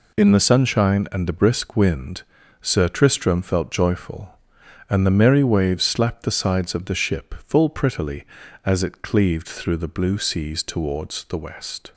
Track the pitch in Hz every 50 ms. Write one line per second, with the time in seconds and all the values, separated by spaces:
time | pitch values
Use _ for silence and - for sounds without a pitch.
0 | _ _ _ - 104 101 101 101 - - 120 131 131 120 - 113 101 98 98 101
1 | 101 - - 95 87 85 87 - 101 110 120 - - - - 113 101 92 80 67
2 | 65 80 90 - - _ _ _ _ _ _ _ - - - 104 90 85 - -
3 | 143 135 - - - - 85 87 90 - - 87 73 - - - 90 87 90 -
4 | - - - - 95 - - _ _ _ _ _ _ - - - - _ 107 98
5 | 95 95 95 101 110 127 139 143 139 123 110 98 95 92 92 85 - - - -
6 | 117 117 - _ - 117 - - - 101 92 95 90 - - 87 95 - 92 -
7 | - - - - - _ - - - _ - 151 160 151 - - - 127 - -
8 | 82 73 71 71 - _ - - - - - - _ 95 95 90 92 80 - _
9 | - - - 107 101 92 82 80 78 - - - - 85 85 82 82 78 _ -
10 | 90 92 98 104 - - - 85 76 76 78 - - - - 87 80 73 71 73
11 | 82 - - - - _ - 82 76 - - - - - - - _ - _